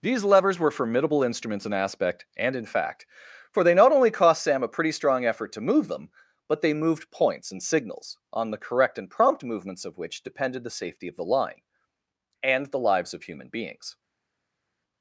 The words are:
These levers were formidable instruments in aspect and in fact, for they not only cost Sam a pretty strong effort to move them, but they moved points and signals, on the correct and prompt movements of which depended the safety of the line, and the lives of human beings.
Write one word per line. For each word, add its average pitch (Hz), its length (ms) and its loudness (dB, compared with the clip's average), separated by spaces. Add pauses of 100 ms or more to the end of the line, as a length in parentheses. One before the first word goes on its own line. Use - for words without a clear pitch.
These 220 220 -2
levers 196 340 6
were 156 140 2
formidable 139 520 0
instruments 113 420 -4
in 104 80 -2
aspect 95 520 -2 (100)
and 127 200 -2
in 117 100 -8
fact, - 400 -4 (460)
for 190 120 0
they 175 120 6
not 226 160 8
only 262 180 4
cost 170 340 4
Sam 135 200 0
a 117 40 -2
pretty 160 240 -2
strong 131 340 0
effort 113 280 -2
to 104 80 -10
move 208 260 2
them, 73 220 -10 (380)
but 156 140 -2
they 156 120 2
moved 156 380 -2
points 107 400 -2
and 95 100 -12
signals, - 560 -4 (160)
on 110 180 -4
the 107 60 -6
correct 123 400 0
and 95 120 -12
prompt - 340 2
movements 98 420 -8
of 90 120 -12
which 85 260 -10
depended 127 400 -8
the 120 60 -10
safety 90 380 -10
of 85 100 -14
the 85 80 -8
line, 113 360 -2 (800)
and 135 260 0
the 139 120 -6
lives 98 340 0
of 87 100 -14
human 67 260 -16
beings. - 460 -12 (1040)